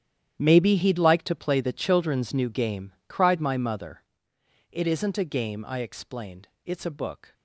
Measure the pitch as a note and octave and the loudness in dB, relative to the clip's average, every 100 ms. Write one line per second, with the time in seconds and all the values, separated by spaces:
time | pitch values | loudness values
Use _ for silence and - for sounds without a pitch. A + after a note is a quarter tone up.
0 | _ _ _ _ D3+ E3+ G3 G3 G3 F3 | _ _ _ _ 6 6 6 2 2 4
1 | E3 E3+ - E3+ - C#3 B2+ - - F3+ | 4 4 0 -6 0 0 0 -4 0 2
2 | D#3+ C3+ A#2+ C#3 B2 A2+ A2+ G2 G2 _ | 2 -2 -2 -2 -2 -2 -2 -4 -10 _
3 | _ - F3+ F3+ D3 C3 B2 G#2+ E2+ C#2+ | _ 2 2 2 -2 -2 -2 -4 -8 -14
4 | _ _ _ _ _ _ _ - E3+ D#3+ | _ _ _ _ _ _ _ -4 -2 -2
5 | G#3 G#3 E3 C3+ A2 G#2 G#2+ B2+ A#2 - | -2 -4 -4 -4 -4 -6 -8 -8 -8 -12
6 | - B2 G#2 F2+ G2 _ - F3 F3 D3 | -12 -10 -10 -14 -20 _ -10 -6 -6 -6
7 | A2+ D2 - _ | -8 -8 -18 _